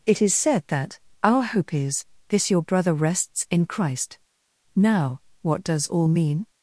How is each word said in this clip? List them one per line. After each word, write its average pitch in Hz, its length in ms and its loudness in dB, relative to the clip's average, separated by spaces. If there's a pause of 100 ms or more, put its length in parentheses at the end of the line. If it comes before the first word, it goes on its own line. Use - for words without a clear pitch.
It 214 160 2
is 202 120 2
said 269 340 0
that 143 320 -4 (240)
"our 240 200 4
hope 220 300 -2
is, 139 320 -4 (240)
this 208 200 0
your 175 140 2
brother 180 300 0
rests 156 580 -2
in 175 140 2
Christ." - 520 -6 (580)
Now 185 460 2 (200)
what 156 220 -2
does 156 240 -2
all 165 220 0
mean 160 400 0 (160)